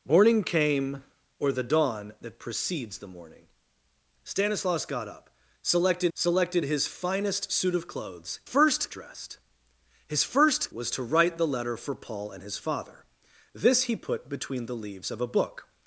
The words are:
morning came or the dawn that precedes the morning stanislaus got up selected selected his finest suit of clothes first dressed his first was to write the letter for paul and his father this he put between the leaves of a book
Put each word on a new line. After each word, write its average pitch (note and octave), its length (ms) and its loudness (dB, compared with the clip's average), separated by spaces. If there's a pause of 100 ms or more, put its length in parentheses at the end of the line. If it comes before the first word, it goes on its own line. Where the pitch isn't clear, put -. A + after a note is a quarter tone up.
morning G#3 360 8
came C#3 600 0 (360)
or C#3+ 120 2
the B2+ 100 0
dawn A#2 600 0
that A2+ 180 -12
precedes A#2+ 580 -4
the G2+ 100 -12
morning E2 360 -16 (800)
stanislaus F#3+ 600 0
got A#2+ 240 -4
up E2+ 220 -14 (320)
selected F3 520 2
selected F3 500 2
his C#3 240 0
finest F#3+ 640 -2
suit F3+ 240 0
of E3+ 140 -2
clothes F#2+ 540 -10
first - 460 2
dressed - 480 -14 (680)
his - 180 -2
first - 480 2
was A#2 200 -6
to C3+ 100 -4
write E3 340 2
the E3 100 2
letter A#2+ 300 -2
for C3+ 180 -6
paul G#2 360 -8
and F#2+ 120 -12
his G#2 140 -8
father - 480 -6 (480)
this G#3 320 4
he A#3 100 0
put C3 360 -4
between C3 340 -6
the A#2+ 100 -6
leaves G#2 360 -8
of A2 100 -6
a B2 60 0
book - 420 -2 (180)